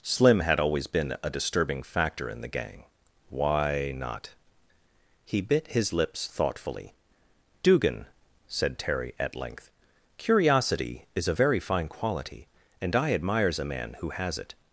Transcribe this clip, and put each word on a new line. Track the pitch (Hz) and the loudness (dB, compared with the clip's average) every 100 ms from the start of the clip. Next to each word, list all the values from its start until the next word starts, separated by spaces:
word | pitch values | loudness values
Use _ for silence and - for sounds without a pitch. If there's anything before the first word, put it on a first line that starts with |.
Slim | - - 123 107 | -4 6 8 8
had | 80 78 | 4 2
always | 76 73 67 | 4 0 0
been | 82 71 62 | -2 -2 -4
a | 78 | -4
disturbing | 69 - 90 78 67 | -4 -2 0 0 -4
factor | - - 78 - 62 | -4 -2 -2 -2 -8
in | 58 | -8
the | - | -8
gang. | - - - - _ _ _ _ | -8 -8 -14 -20 _ _ _ _
Why | 65 73 73 73 71 69 | -2 0 2 0 -2 -2
not? | 65 64 57 - - _ _ _ _ _ _ _ _ | -4 -8 -8 -12 -20 _ _ _ _ _ _ _ _
He | - 107 | -4 -4
bit | 98 147 - | 0 -2 0
his | 123 104 | -2 0
lips | 85 80 - - | 0 0 -2 -10
thoughtfully. | - 73 - 78 53 50 _ _ _ _ _ _ _ | 0 0 0 -8 -8 -12 _ _ _ _ _ _ _
"Dugan," | 185 180 73 55 - _ _ _ _ | 4 6 4 -2 -12 _ _ _ _
said | - 71 64 | -2 -2 -2
Terry | - 69 62 - | -2 -2 -4 -4
at | 65 | -6
length, | 64 64 57 - _ _ _ _ - | -4 -8 -10 -20 _ _ _ _ -8
"curiosity | - 220 156 135 - 80 60 64 - | 2 6 6 4 2 -2 -2 -8 -6
is | - 87 | -2 0
a | |
very | 80 139 107 | 2 2 2
fine | - 92 82 | 0 -2 -2
quality, | - 113 85 - 55 - _ _ _ | -4 -4 -4 -6 -14 -18 _ _ _
and | 90 | -2
I | 113 151 | 0 0
admires | 98 90 110 98 78 | -2 0 0 0 0
a | |
man | 73 65 58 - | -4 -6 -8 -8
who | 80 | -8
has | - 92 - | -4 -6 -6
it. | - - _ | -10 -18 _